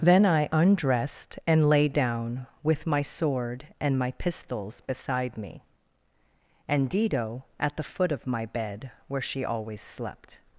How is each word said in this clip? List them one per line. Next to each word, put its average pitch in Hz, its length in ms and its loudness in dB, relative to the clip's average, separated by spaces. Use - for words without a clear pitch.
Then 185 220 8
I 160 280 4
undressed 151 920 2
and 160 220 6
lay 147 220 4
down 123 560 -2
with 156 220 0
my 147 160 0
sword 127 640 -4
and 139 160 2
my 127 140 0
pistols 110 760 -6
beside 127 480 -4
me; - 300 -10
and 139 200 2
Dido 135 540 -2
at 147 160 -2
the 151 80 -6
foot 175 300 -2
of 127 120 -6
my 117 200 -2
bed, 113 460 -6
where 135 120 -4
she - 240 -4
always 110 380 -4
slept. - 580 -10